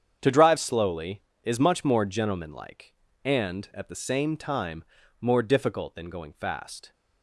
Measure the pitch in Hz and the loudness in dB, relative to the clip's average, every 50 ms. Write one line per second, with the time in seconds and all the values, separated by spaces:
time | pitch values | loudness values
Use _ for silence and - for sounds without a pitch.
0 | _ _ _ _ - 139 123 143 160 165 160 147 - - 127 113 104 95 85 80 | _ _ _ _ 0 4 8 8 8 8 6 2 0 -2 0 2 2 0 0 -4
1 | 80 87 101 - _ _ _ _ _ 110 120 117 139 175 180 - - 147 123 113 | -6 -8 -8 -10 _ _ _ _ _ -4 0 2 4 2 2 2 0 2 2 2
2 | 104 98 92 113 110 107 98 90 80 78 71 60 - - - - - _ _ _ | 2 0 0 -2 -2 0 -2 -4 -6 -10 -12 -14 -16 -16 -18 -20 -20 _ _ _
3 | _ _ _ _ _ 131 143 131 107 90 90 98 104 - - 98 98 - - - | _ _ _ _ _ 0 0 0 0 -2 -4 -8 -8 -10 -12 -12 -12 -10 -10 -10
4 | - - 127 135 147 156 160 151 - - 143 127 98 85 80 82 - _ _ - | -6 -4 -2 -2 0 -2 -4 -6 -4 -4 -4 -4 -4 -4 -8 -10 -14 _ _ -20
5 | _ _ _ _ 117 120 123 123 113 101 139 131 - 123 - 101 85 71 _ 85 | _ _ _ _ 0 2 2 2 4 2 2 2 2 -2 -4 -4 -8 -8 _ -12
6 | 85 85 87 90 80 76 - _ - 95 82 65 - - - - - - _ _ | -12 -10 -10 -10 -12 -12 -12 _ -6 -6 -6 -6 -10 -14 -16 -18 -18 -20 _ _
7 | _ _ _ _ | _ _ _ _